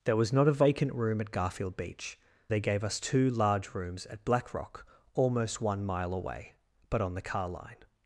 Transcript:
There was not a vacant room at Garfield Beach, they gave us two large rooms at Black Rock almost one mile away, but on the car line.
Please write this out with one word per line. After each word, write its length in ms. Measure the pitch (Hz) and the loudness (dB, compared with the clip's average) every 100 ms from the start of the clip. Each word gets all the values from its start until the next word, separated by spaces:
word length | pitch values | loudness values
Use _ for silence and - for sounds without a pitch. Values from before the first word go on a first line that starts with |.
There 120 | - | 2
was 180 | 110 113 | 2 4
not 140 | 135 147 | 4 4
a 60 | |
vacant 420 | 143 143 143 139 | 6 4 4 -2
room 260 | 123 113 107 | 0 -2 0
at 80 | 107 | -2
Garfield 480 | 98 92 - 95 92 | -2 -2 -2 -6 -4
Beach, 420 | 90 - - - _ _ - | -8 -8 -12 -14 _ _ -2
they 140 | 107 | 0
gave 220 | 107 101 | 2 0
us 160 | 104 - | 0 -4
two 300 | - 135 131 | 0 2 2
large 460 | 117 104 101 98 | 4 4 2 -2
rooms 320 | 98 90 90 - | -8 -6 -8 -12
at 180 | 107 | -8
Black 300 | - 120 - | 0 0 0
Rock 320 | 85 - - - - _ | -8 -8 -14 -20 -20 _
almost 480 | - 127 120 113 - | 0 2 2 0 0
one 240 | 110 101 | -2 0
mile 300 | 101 90 90 | -2 -2 -2
away, 400 | 92 92 58 - _ _ _ _ | -4 -4 -8 -14 _ _ _ _
but 140 | 117 | -2
on 100 | 95 | 0
the 80 | 92 | -2
car 260 | - 104 90 | -4 -4 -2
line. 300 | 85 - - - _ | -6 -12 -18 -20 _